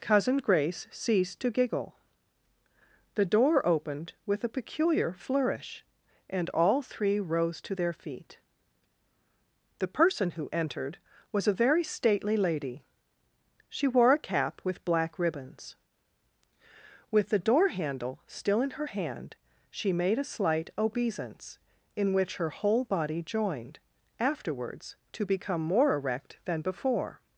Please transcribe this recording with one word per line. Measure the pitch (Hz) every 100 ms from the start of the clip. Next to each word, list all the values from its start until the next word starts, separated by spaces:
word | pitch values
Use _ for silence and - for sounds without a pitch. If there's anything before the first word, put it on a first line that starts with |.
Cousin | - 208 220 277
Grace | - 170 147 180 -
ceased | - - 208 185 -
to | 254
giggle; | 240 247 147 117 _ _ _ _ _ _ _ _ _ _ _ _
the | -
door | 190 214 269 320
opened | - 160 156 143 165 -
with | - 202
a | 226
peculiar | - - - 320 277 147
flourish; | 190 - 277 247 135 - - _ _ _ _ -
and | 190 170
all | - 170 269
three | 262 - 202 208
rose | 180 165 170 160
to | -
their | 185 175
feet. | 165 160 131 - - _ _ _ _ _ _ _ _ _ _ _ _ _ _
The | 180
person | - 349 - 180
who | 165 151
entered | 170 160 - 135 175 _ - _
was | 202 208
a | 185
very | 240 320
stately | 320 - 233 208 208
lady; | 214 180 156 139 123 _ _ _ _ _ _ _ _ _
she | - 277
wore | 240 240
a | 302
cap | - 165 135 -
with | 180 170
black | - 165 165 -
ribbons. | 170 151 131 - - - _ _ _ _ _ _ _ _ - - - - _
With | 214 202
the | 208
door | 220 269 381
handle | 196 151 135 123 135
still | _ - - 208
in | 269
her | 277
hand | 294 196 160 127 131 - _ _ _
she | - 208
made | 175 180 226
a | 277
slight | - 185 160 165 -
obeisance, | 220 240 240 - 120 - - - _ _ _ -
in | 202
which | 190 185 -
her | 165
whole | - 208 226
body | 254 185 151 165
joined, | 165 220 214 139 120 - _ _ _ _
afterwards | 247 294 - 127 123 - - - _
to | - 196
become | 190 - 170
more | 160 196 285
erect | 147 135 127 _ -
than | - 160
before. | 156 185 262 220 110 - _